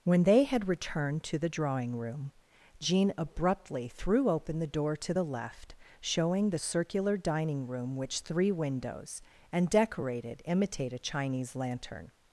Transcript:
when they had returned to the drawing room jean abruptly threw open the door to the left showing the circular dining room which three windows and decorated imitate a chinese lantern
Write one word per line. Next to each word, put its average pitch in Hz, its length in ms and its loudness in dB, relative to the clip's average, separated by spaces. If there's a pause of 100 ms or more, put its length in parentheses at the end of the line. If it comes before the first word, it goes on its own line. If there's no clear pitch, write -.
when 180 200 6
they 220 220 8
had 240 220 0
returned 156 580 -2
to - 120 -2
the 160 120 0
drawing 131 460 -2
room 120 360 -6 (480)
jean 190 380 2
abruptly 156 720 -2
threw 226 420 2
open 160 280 -2
the 160 80 -2
door 151 320 -2
to - 160 -4
the 180 140 2
left 120 500 -8 (240)
showing 185 500 2
the 170 100 0
circular 196 580 0
dining 156 500 -2
room 127 300 -4
which 131 240 -4
three 185 320 2
windows 139 680 -4 (300)
and 175 180 2
decorated 127 760 0
imitate 170 480 0
a 123 60 -8
chinese 131 560 -4
lantern 123 560 -6 (220)